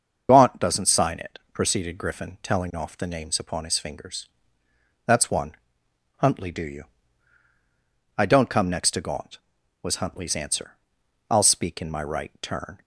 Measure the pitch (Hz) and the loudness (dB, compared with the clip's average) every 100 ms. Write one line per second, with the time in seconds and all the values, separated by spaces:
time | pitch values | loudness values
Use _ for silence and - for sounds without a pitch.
0 | _ _ - 131 123 - 90 95 95 - | _ _ 8 8 8 4 -2 0 2 2
1 | 82 82 - - _ - 92 104 85 87 | 2 -2 -12 -16 _ -4 0 0 -4 -6
2 | 85 - 87 92 - 101 90 82 76 - | -6 -6 -12 -12 -2 0 0 -6 -8 -6
3 | 87 85 78 - - 82 80 - 76 73 | -6 -6 -4 -6 -4 -8 -4 -4 -6 -12
4 | 92 - - _ _ _ _ _ _ _ | -12 -14 -14 _ _ _ _ _ _ _
5 | - 117 - 87 73 - _ _ _ _ | 2 4 4 -2 -4 -12 _ _ _ _
6 | _ _ 135 - 90 82 78 71 - _ | _ _ 0 0 -6 -6 -8 -10 -16 _
7 | _ _ _ _ _ _ _ _ _ _ | _ _ _ _ _ _ _ _ _ _
8 | _ - 101 139 120 117 92 85 - 95 | _ -2 4 4 4 2 0 0 -2 -2
9 | 87 69 - - _ _ _ _ - - | -6 -8 -10 -20 _ _ _ _ -8 -4
10 | 90 - 87 82 71 - - _ _ _ | -4 -6 -6 -6 -4 -6 -8 _ _ _
11 | _ _ _ 107 101 - 90 - 80 78 | _ _ _ 4 4 2 -2 -6 -6 -6
12 | 73 73 71 _ - 71 - - | -4 -6 -8 _ -8 -8 -8 -14